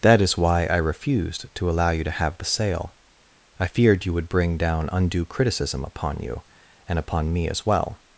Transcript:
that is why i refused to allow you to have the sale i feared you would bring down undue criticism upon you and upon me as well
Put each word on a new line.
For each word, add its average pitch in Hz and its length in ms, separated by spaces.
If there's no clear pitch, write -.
that 110 200
is 92 160
why 85 280
i 87 120
refused 82 680
to 90 140
allow 85 220
you 80 120
to 80 80
have 78 260
the - 80
sale - 500
i 92 80
feared 107 360
you 90 100
would 82 160
bring 85 280
down 82 340
undue 90 340
criticism 71 580
upon 73 380
you - 200
and 82 100
upon 80 340
me 85 160
as - 180
well 101 320